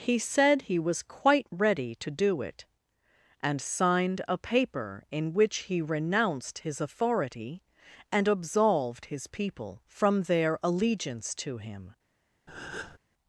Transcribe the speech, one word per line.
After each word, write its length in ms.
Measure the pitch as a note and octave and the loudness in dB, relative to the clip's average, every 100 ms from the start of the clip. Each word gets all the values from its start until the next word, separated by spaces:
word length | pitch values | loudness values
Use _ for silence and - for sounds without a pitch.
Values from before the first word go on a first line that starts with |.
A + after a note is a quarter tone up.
He 160 | - A#3+ | 0 0
said 460 | - - C#4+ C#4+ | 0 4 6 4
he 160 | - F3 | 2 0
was 240 | D#3+ E3 | 0 -2
quite 420 | - - C4+ C#4+ - | -6 0 4 4 2
ready 420 | F3 G#3+ E3 B2 | 0 2 2 -2
to 160 | A#2 - | -6 -8
do 320 | C#3+ G3+ E3+ | 0 0 2
it, 240 | F#2+ - - _ _ _ _ _ _ _ | -4 -8 -20 _ _ _ _ _ _ _
and 220 | C#3+ C#3+ | -2 0
signed 580 | - - F#3 F3+ F3+ F#3+ - | -4 2 4 4 2 -2 -2
a 80 | |
paper 680 | F3+ - A#3+ B3+ C#3 G#2+ G2 - | -4 -2 -2 -2 -4 -6 -10 -8
in 200 | D3+ D#3+ | -4 -2
which 380 | F3 A3 - - | 2 2 0 -4
he 100 | F3+ | -4
renounced 880 | D3+ D3+ D#3+ G3+ A3 C#3 - - | -2 -2 0 0 0 -2 -8 -10
his 160 | E3 C#3 | -8 -6
authority 800 | - - A#3 A3+ C3+ A#2+ A2 F3 _ _ - - - | -6 -2 0 0 -2 -6 -10 -12 _ _ -20 -20 -2
and 160 | G#3 G3+ | 2 2
absolved 800 | G3+ E3 G#3+ A3 E3+ B2 B2 | 0 0 2 4 4 0 -6
his 220 | - C#3+ - | -8 -10 -8
people 560 | - G3+ - G#2 F#2+ | -6 -6 -6 -12 -12
from 380 | _ - G#3 G3+ | _ 0 2 2
their 340 | F3+ E3+ D#3+ D#3+ | 2 4 4 2
allegiance 720 | F3 F3 A3+ G#3+ D3 A#2 - | 0 2 2 0 -4 -6 -8
to 240 | - D3+ A#2+ | -8 -6 -8
him. 340 | G#2+ G2+ F#2 - _ _ _ _ - - - - - - _ _ | -8 -10 -14 -18 _ _ _ _ -20 -16 -12 -10 -12 -16 _ _